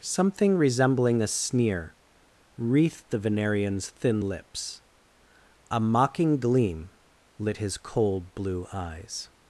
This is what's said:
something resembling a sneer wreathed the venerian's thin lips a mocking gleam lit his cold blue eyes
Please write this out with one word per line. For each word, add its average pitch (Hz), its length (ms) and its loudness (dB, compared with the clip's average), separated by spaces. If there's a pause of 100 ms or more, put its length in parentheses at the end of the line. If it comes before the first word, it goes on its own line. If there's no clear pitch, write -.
something 196 540 2
resembling 127 640 4
a 107 60 0
sneer 101 640 -2 (640)
wreathed 135 540 0
the 117 80 -2
venerian's 104 720 -2
thin 113 280 -2
lips - 640 -8 (920)
a 120 80 -2
mocking 131 600 2
gleam 113 520 0 (480)
lit 107 200 -4
his 101 220 -6
cold 95 580 -2
blue 92 400 -6
eyes 85 560 -10 (200)